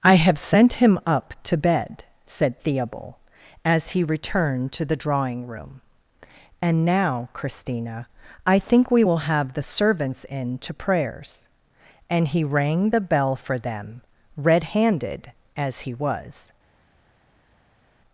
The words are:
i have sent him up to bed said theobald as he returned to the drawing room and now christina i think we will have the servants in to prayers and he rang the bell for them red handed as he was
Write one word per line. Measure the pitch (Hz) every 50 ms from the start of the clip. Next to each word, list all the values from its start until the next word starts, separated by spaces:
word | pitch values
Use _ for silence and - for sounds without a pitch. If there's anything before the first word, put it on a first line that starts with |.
| -
i | 185 190
have | 175 156 185 160 -
sent | - - - 202 233 240 -
him | - 247 226 190 - -
up | 160 156 131 - _ - - -
to | - 180
bed | 151 143 175 165 131 - - - - - _ _ _ _
said | - - - 156 131 120 _ -
theobald | 160 139 131 123 127 - - - - 120 _ _ _ _ _ - - - - _
as | 165 165 160 156 -
he | - 180 175
returned | 151 160 156 - - - 196 165 147 135 127 127 135
to | - - 160
the | 139 160
drawing | 139 - 151 143 139 135 127 120 120 123
room | 123 113 107 73 67 139 131 _ _ _ _ _ _ _ _ - - - - - _ _ _
and | 175 170 165 160 160
now | 170 180 196 196 160 127 120 123 - _
christina | - - 131 - - - - 123 117 117 117 113 113 120 _ _ - - - - - -
i | 185 190 196
think | - - 240 247 247 -
we | 240 240
will | 226 185 170 160 147
have | 151 160 147 143 131 131
the | 147
servants | 139 - - - 208 214 214 156 143 131 127 - -
in | - 135 135 127 120 127 127
to | - - 156
prayers | - - - 190 170 139 117 123 - 151 - - - - _ _ _ _ _ _ _ _ - _ _ _ _
and | 175 170 170 143
he | 139 170 156
rang | 139 143 143 143 147 156 175 196
the | 220 226 226
bell | 196 170 170 143 139 135 135
for | - - - 135 123
them | 110 123 110 104 104 107 113 123 _ _ _ _ _ _ -
red | - 139 165 160 175 160
handed | - - 208 220 233 202 139 123 95 71 - - - - _ _ _ _
as | 151 143 135 123 -
he | - 135 120
was | 123 147 143 120 82 69 - - - - - _ _ _ _ _ _ _ _ _ _ _ _ _ _ _ _ _ _ _ _ _ _ _ _ _ _ _ _ _ _ _ _